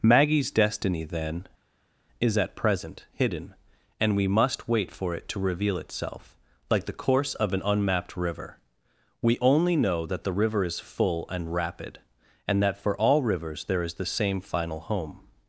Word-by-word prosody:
Maggie's 140 Hz, +5 st, +6 dB
destiny, 105 Hz, -6 st, +2 dB
then, 80 Hz, +2 st, -5 dB, 0.8 s
is 115 Hz, -3 st, +2 dB
at 105 Hz, -, +1 dB
present -, -, -2 dB
hidden, -, -, -2 dB, 0.4 s
and 105 Hz, -2 st, +3 dB
we 100 Hz, -1 st, +2 dB
must 115 Hz, +5 st, +2 dB
wait 110 Hz, -5 st, +1 dB
for 90 Hz, -2 st, -4 dB
it 85 Hz, -, -7 dB
to 100 Hz, -, -4 dB
reveal 95 Hz, +1 st, 0 dB
itself -, -, -8 dB, 0.3 s
like -, -, +3 dB
the -, -, -5 dB
course 135 Hz, +1 st, +1 dB
of 105 Hz, -3 st, -1 dB
an 95 Hz, -, +1 dB
unmapped 100 Hz, -3 st, +1 dB
river; 85 Hz, -2 st, -5 dB, 0.6 s
we 115 Hz, +1 st, +4 dB
only 155 Hz, +8 st, +5 dB
know 85 Hz, -, +1 dB
that 90 Hz, +1 st, -5 dB
the 95 Hz, -, -1 dB
river 105 Hz, 0 st, +1 dB
is 85 Hz, -1 st, -3 dB
full 85 Hz, -1 st, -2 dB
and 85 Hz, -2 st, -5 dB
rapid, 85 Hz, 0 st, -4 dB, 0.5 s
and 100 Hz, 0 st, +3 dB
that 100 Hz, 0 st, +1 dB
for 100 Hz, -1 st, -1 dB
all 140 Hz, +7 st, +5 dB
rivers 80 Hz, -, -2 dB
there 95 Hz, -3 st, 0 dB
is 85 Hz, 0 st, -5 dB
the 95 Hz, -, -5 dB
same 95 Hz, 0 st, 0 dB
final 85 Hz, -4 st, -4 dB
home. 90 Hz, -6 st, -5 dB
100 Hz, 170 wpm, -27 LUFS, 85-110 Hz, 0.8 s, Maggie's